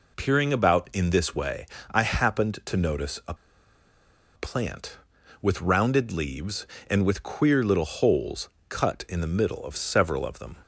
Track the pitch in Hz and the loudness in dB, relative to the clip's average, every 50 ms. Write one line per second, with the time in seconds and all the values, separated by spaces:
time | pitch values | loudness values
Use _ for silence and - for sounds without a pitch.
0 | _ _ _ - - 135 139 143 143 143 143 120 98 90 87 90 - - - 98 | _ _ _ -6 0 2 2 2 2 2 0 4 4 4 4 4 2 -2 -2 0
1 | 90 87 85 90 - - - 78 71 69 60 58 - _ - - - - - 110 | 0 4 4 2 2 0 -4 -4 -4 -4 -6 -8 -10 _ -18 -18 -16 -4 -2 -2
2 | 113 - - - 127 113 - - 107 110 104 - _ - - 95 87 80 76 71 | 0 0 0 2 2 2 2 0 -2 -2 -4 -8 _ -4 -2 0 0 0 0 -2
3 | 71 71 - - _ - - _ _ _ _ _ _ _ _ _ _ _ _ _ | -4 -8 -8 -12 _ -12 -12 _ _ _ _ _ _ _ _ _ _ _ _ _
4 | _ _ _ _ _ _ _ _ - - - 131 113 82 - - - - - - | _ _ _ _ _ _ _ _ -14 -6 -4 -4 -4 -4 -8 -10 -14 -16 -18 -18
5 | _ _ _ _ _ - - _ - 101 85 - 85 90 92 95 107 123 131 139 | _ _ _ _ _ -20 -18 _ 0 0 0 0 2 2 4 4 4 4 4 2
6 | 120 110 95 82 76 69 67 69 76 104 104 - - - - - - - 101 101 | 2 2 -4 -4 -4 -4 -6 -8 -8 -8 -8 -10 -12 -14 -18 -20 -4 0 2 4
7 | 95 92 98 - - - - - 156 151 147 135 117 101 98 85 80 - - - | 4 2 2 0 -4 -12 -2 2 4 4 4 4 4 4 2 2 2 -2 -2 2
8 | - 117 85 69 - - - - - - _ _ _ _ - - 135 104 - - | 4 4 4 4 0 -4 -8 -10 -12 -16 _ _ _ _ -4 0 0 0 0 -4
9 | - - 92 85 82 80 85 101 110 - - - - 65 - - - - - 107 | -10 -6 -4 -2 -2 0 0 0 0 0 -2 -6 -10 -10 -8 -8 -8 0 2 2
10 | 92 87 - 67 67 - - - - 58 - - - | 2 2 0 -4 -4 -6 -8 -12 -16 -16 -16 -18 -20